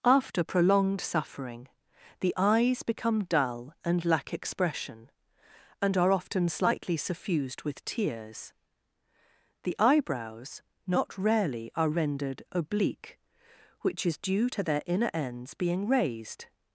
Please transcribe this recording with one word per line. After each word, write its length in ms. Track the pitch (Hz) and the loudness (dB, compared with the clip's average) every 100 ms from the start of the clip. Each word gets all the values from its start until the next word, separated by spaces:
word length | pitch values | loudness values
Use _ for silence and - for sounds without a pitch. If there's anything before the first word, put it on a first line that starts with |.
After 400 | 240 269 - - | 6 4 4 -4
prolonged 600 | 165 185 180 196 190 196 | 0 4 6 4 2 -2
suffering 640 | - 165 - - 127 117 127 _ _ _ - _ | -2 -2 -4 -8 -8 -8 -14 _ _ _ -20 _
the 120 | 185 - | -2 2
eyes 460 | 196 226 247 254 | 4 4 2 0
become 420 | - 220 233 220 | -2 -2 0 0
dull 480 | 185 160 127 120 123 _ | 2 2 2 -2 -10 _
and 220 | 170 175 | 0 0
lack 280 | 170 156 - | 2 0 0
expression, 800 | - - - 175 - - 113 113 _ _ _ _ - - _ | -8 -8 -2 -2 -2 -10 -14 -18 _ _ _ _ -20 -20 _
and 160 | 196 185 | 0 4
are 140 | 180 | 4
often 360 | 190 - 190 175 | 4 2 0 0
slightly 500 | - 180 175 - 165 | 2 0 0 -2 -4
suffused 680 | - 170 - 165 135 - | -2 -6 -2 -2 -2 -6
with 200 | 151 139 | -6 -6
tears. 720 | - - 202 113 107 110 - _ _ _ _ _ _ _ _ _ _ _ | -8 -2 -2 -4 -10 -14 -18 _ _ _ _ _ _ _ _ _ _ _
The 120 | 185 - | -6 2
eyebrows 840 | 226 302 254 127 113 113 131 - _ _ - | 4 4 2 -6 -6 -10 -14 -16 _ _ -2
not 320 | 180 - - | -2 -2 -2
rarely 540 | 202 220 175 117 113 - | 0 2 0 -2 -6 -2
are 140 | 160 | 0
rendered 540 | 160 151 143 139 131 - | 2 0 -2 -4 -6 -4
oblique, 680 | 180 156 208 170 - - - _ _ _ - - _ | -4 -2 0 0 -2 -14 -20 _ _ _ -20 -20 _
which 240 | 196 - 180 | -4 0 -2
is 120 | 156 | -2
due 320 | - 190 247 | -2 0 0
to 160 | - | 0
their 180 | 165 147 - | 0 -2 0
inner 240 | 180 233 | 0 0
ends 400 | 165 131 123 123 | -2 -4 -6 -12
being 340 | - 175 180 202 | -4 -2 0 2
raised. 600 | 262 160 113 110 - - _ _ | 2 2 -2 -10 -16 -18 _ _